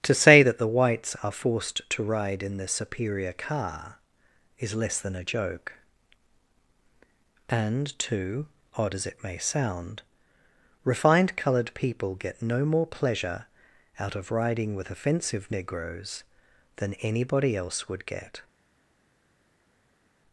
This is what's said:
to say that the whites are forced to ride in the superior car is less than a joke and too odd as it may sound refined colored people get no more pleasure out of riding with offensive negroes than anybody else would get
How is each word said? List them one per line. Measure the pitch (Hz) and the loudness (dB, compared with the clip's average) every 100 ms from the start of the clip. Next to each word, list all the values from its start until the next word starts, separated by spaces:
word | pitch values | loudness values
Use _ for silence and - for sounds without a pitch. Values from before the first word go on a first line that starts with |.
to | - | 4
say | 135 - 147 | 6 12 12
that | 127 - | 10 4
the | 110 | 0
whites | 120 127 113 - - | 4 4 2 -6 -6
are | 104 | -6
forced | - 127 113 - - - | -2 0 0 -2 -8 -6
to | - | -4
ride | 107 110 101 95 | 0 0 -2 -4
in | 98 98 | -4 -6
the | 95 | -4
superior | - 104 - 110 101 92 | -6 -6 -4 -2 -2 -4
car | - - 151 98 78 - - _ _ _ _ _ _ | -6 -4 -4 -4 -8 -14 -18 _ _ _ _ _ _
is | 110 | -6
less | 110 110 - | -2 -2 -4
than | 98 | -6
a | 92 90 | -6 -4
joke | 117 95 87 - - _ _ _ _ _ _ _ _ _ _ _ _ - _ _ _ - | -2 -4 -6 -12 -16 _ _ _ _ _ _ _ _ _ _ _ _ -20 _ _ _ -2
and | 117 107 123 143 - | 0 0 0 -4 -6
too | - 107 92 117 151 _ _ - | -4 -2 -2 -6 -8 _ _ -4
odd | 107 | -2
as | 95 - | -2 -8
it | - | -8
may | 98 87 | -10 -6
sound | - 151 120 87 87 107 - _ _ _ _ _ _ _ 127 | -4 0 -2 -2 -8 -12 -18 _ _ _ _ _ _ _ -2
refined | 123 156 165 185 - | 4 6 6 4 0
colored | - 127 117 | 2 2 0
people | - 131 - 98 95 | -4 -4 -2 -6 -4
get | 95 - | -8 -4
no | 113 120 | -2 0
more | 151 156 160 | 2 0 0
pleasure | - 131 107 90 87 - _ - _ _ - | -2 -2 0 -4 -6 -12 _ -20 _ _ -8
out | 101 101 | -6 -6
of | 90 | -4
riding | 113 117 117 107 | -2 0 0 -2
with | 98 90 | -4 -6
offensive | 98 139 165 - 104 - | -4 0 0 0 -6 -4
negroes | 101 90 87 82 87 95 - - _ _ _ _ - | -6 -6 -8 -8 -10 -12 -14 -16 _ _ _ _ -6
than | 101 98 | -6 -4
anybody | 110 113 127 139 135 101 | -2 -2 0 0 0 -2
else | 90 - - | -4 -8 -6
would | 92 - | -8 -8
get | 95 - - - _ _ _ _ _ _ _ _ _ _ _ _ _ _ _ _ _ _ | -10 -10 -18 -20 _ _ _ _ _ _ _ _ _ _ _ _ _ _ _ _ _ _